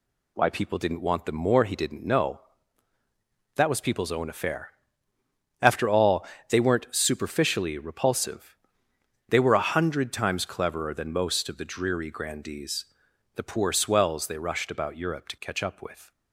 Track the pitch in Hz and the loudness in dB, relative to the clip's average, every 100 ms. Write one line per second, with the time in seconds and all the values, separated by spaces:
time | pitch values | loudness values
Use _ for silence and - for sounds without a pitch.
0 | _ _ _ - 85 - 101 95 87 85 | _ _ _ -2 0 0 -4 -2 -2 -2
1 | 90 85 - 78 87 127 107 104 - 76 | -2 -2 -2 -4 2 4 2 -2 -6 -6
2 | 80 123 71 69 _ _ _ _ _ _ | -2 0 0 -6 _ _ _ _ _ _
3 | _ _ _ _ _ - 156 127 - 113 | _ _ _ _ _ 0 0 2 -2 -2
4 | 85 82 80 - 85 71 - _ _ _ | -2 -4 -6 -4 -4 -4 -10 _ _ _
5 | _ _ _ _ _ _ 127 - 113 107 | _ _ _ _ _ _ 2 4 2 6
6 | 107 90 - - _ 117 120 120 - - | 6 4 -2 -20 _ 2 4 2 0 -2
7 | - - - - 160 - 87 76 76 - | 0 0 -2 0 0 0 -4 -6 -10 0
8 | 135 127 - - - _ _ _ _ _ | 2 2 -4 -8 -18 _ _ _ _ _
9 | _ _ _ 117 127 104 - 160 165 147 | _ _ _ 4 6 4 4 2 2 0
10 | 123 - 104 90 - - 87 80 78 76 | -4 0 0 0 -4 -2 -2 0 -6 -4
11 | 80 87 90 - - 78 78 - 92 87 | -4 -2 0 -2 -4 -10 -10 -4 -2 -2
12 | 78 - 78 76 76 73 71 - - _ | -4 -8 -10 -8 -10 -10 -8 -8 -10 _
13 | _ _ _ - - 113 95 80 - 104 | _ _ _ -12 -6 0 0 0 4 4
14 | 90 78 - 80 85 82 - - 76 76 | 4 2 -6 -4 -4 -4 -6 -4 -6 -4
15 | 90 76 - - - - 98 - - - | -6 -6 -10 -14 -8 -6 -6 -8 -18 -18
16 | - _ _ | -20 _ _